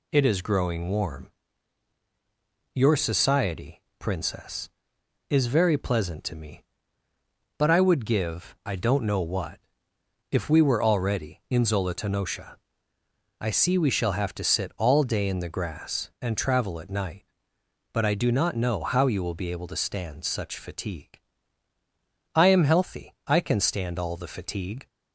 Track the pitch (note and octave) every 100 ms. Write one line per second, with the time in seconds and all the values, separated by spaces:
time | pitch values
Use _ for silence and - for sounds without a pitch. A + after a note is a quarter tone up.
0 | _ D3 C3 F#2+ F2+ G2 F2+ E2+ F2 G#2
1 | F2+ C#2 C2 _ _ _ _ _ _ _
2 | _ _ _ _ _ _ _ B2+ C3+ D3+
3 | - G#2 - C#3 G2+ D#2+ D#2+ - _ _
4 | - F2 - - - - - _ _ _
5 | _ _ _ C#3+ A#2+ C#3+ F3+ D3 - A#2+
6 | F2+ D#2+ - D#2 D2+ - _ _ _ _
7 | _ _ _ _ _ _ D3+ E3+ F#3+ D#3+
8 | A2 G#2+ E2+ E2 - - - F#2+ A2+ C#3
9 | G#2+ G2+ E2 F#2 E2+ - _ _ _ _
10 | _ _ _ A#2+ - D#3+ D3 A2+ A2+ G#2
11 | F#2+ G2+ D#2 - _ B2 A2 G#2 F#2 F2
12 | G#2 G2+ F#2 - - - _ _ _ _
13 | _ _ _ _ A2 - - F#3 D3+ -
14 | A2 F#2 G2 - - - F#2 - A2+ D3
15 | C3 G#2+ G2 F#2 F2 F2+ E2+ D#2+ - -
16 | - _ A#2+ A2 - B2+ G#2 E2 F2 G2
17 | F#2 G2 _ _ _ _ _ _ _ -
18 | G#2+ G2+ A#2+ B2 E3+ A#2 A#2+ G2 - B2
19 | C#3 G2+ F2 E2+ F2+ F2 E2+ D#2+ - G2
20 | E2+ D2+ - - E2+ - - - G#2+ E2
21 | - - _ _ _ _ _ _ _ _
22 | _ _ _ D#3+ F#3 F#3+ D3 E3 - -
23 | - _ - C#3+ - A2 - G2+ F2+ F2
24 | F2 E2+ F2 - F2+ G2 F#2 A#2+ - _
25 | _